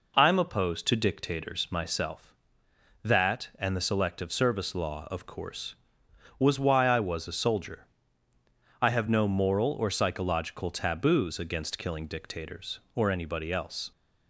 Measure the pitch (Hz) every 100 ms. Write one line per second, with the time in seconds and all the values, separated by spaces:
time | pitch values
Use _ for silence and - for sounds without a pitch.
0 | _ - 151 185 180 104 92 82 - 120
1 | 107 - - 82 82 80 - 87 82 -
2 | 80 78 - _ _ _ _ _ _ _
3 | 107 104 92 120 - - 95 92 - 98
4 | 90 - 85 - 127 101 90 90 80 76
5 | 78 90 - - 85 - - - _ _
6 | _ - - - 135 135 139 135 127 123
7 | 95 85 85 - 120 107 - 82 _ _
8 | _ _ _ _ _ _ _ _ 117 120
9 | 110 110 104 98 95 98 123 147 107 -
10 | 95 90 92 82 82 - 90 - 90 82
11 | 139 165 87 - 85 82 78 - 92 80
12 | 80 80 - 85 80 - - - _ -
13 | 104 92 80 82 80 90 78 - - _
14 | _ _